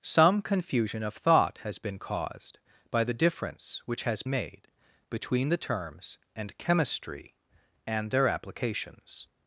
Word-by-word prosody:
Some 170 Hz, +6 st, +8 dB
confusion 125 Hz, -, 0 dB
of 105 Hz, 0 st, -3 dB
thought 165 Hz, +6 st, +5 dB
has 105 Hz, -2 st, -4 dB
been 100 Hz, -3 st, -6 dB
caused -, -, -6 dB, 0.3 s
by 115 Hz, -1 st, +3 dB
the 120 Hz, +1 st, -1 dB
difference 165 Hz, +8 st, -1 dB
which 120 Hz, 0 st, -3 dB
has 110 Hz, -4 st, -1 dB
made 130 Hz, -5 st, -3 dB, 0.4 s
between 125 Hz, +2 st, -1 dB
the 170 Hz, -, +3 dB
terms 90 Hz, -, -5 dB, 0.2 s
and 110 Hz, -3 st, -8 dB
chemistry 150 Hz, -, 0 dB, 0.5 s
and 110 Hz, -1 st, -2 dB
their 130 Hz, -1 st, +5 dB
applications. 120 Hz, -4 st, -5 dB
120 Hz, 135 wpm, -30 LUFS, 110-160 Hz, 0.5 s, Some